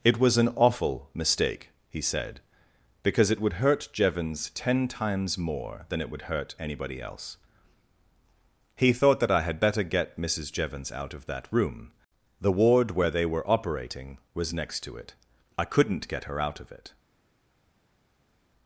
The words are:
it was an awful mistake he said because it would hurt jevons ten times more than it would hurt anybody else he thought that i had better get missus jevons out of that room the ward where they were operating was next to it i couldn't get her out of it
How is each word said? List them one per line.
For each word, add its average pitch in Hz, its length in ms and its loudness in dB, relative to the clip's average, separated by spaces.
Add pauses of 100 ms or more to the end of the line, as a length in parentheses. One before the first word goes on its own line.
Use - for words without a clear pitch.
it 113 160 4
was 120 200 4
an 117 160 4
awful 90 580 2
mistake 76 560 -2 (180)
he 76 140 -8
said 58 400 -4 (600)
because 101 260 4
it 107 100 2
would 104 140 0
hurt 139 400 0
jevons 82 560 0
ten 127 380 -2
times 98 500 -2
more 67 520 -6
than 85 120 -2
it 67 80 -4
would 71 140 -10
hurt 76 340 -4
anybody 67 440 -6
else 50 360 -12 (1400)
he 127 160 6
thought 139 260 4
that 107 120 0
i 87 100 4
had 82 180 -4
better 107 240 2
get 87 340 -2
missus 78 340 -6
jevons 73 420 -6
out 71 200 -8
of 71 120 -14
that 67 260 -8
room 67 400 -2 (500)
the 98 120 4
ward 113 380 6
where 85 200 2
they 85 140 0
were 80 260 -2
operating 67 680 -4 (140)
was 82 200 -4
next 82 320 -6
to 64 100 -12
it - 200 -16 (420)
i 85 80 0
couldn't 113 420 2
get 73 240 -8
her 71 80 -4
out 73 220 -4
of - 100 -18
it - 220 -20 (1700)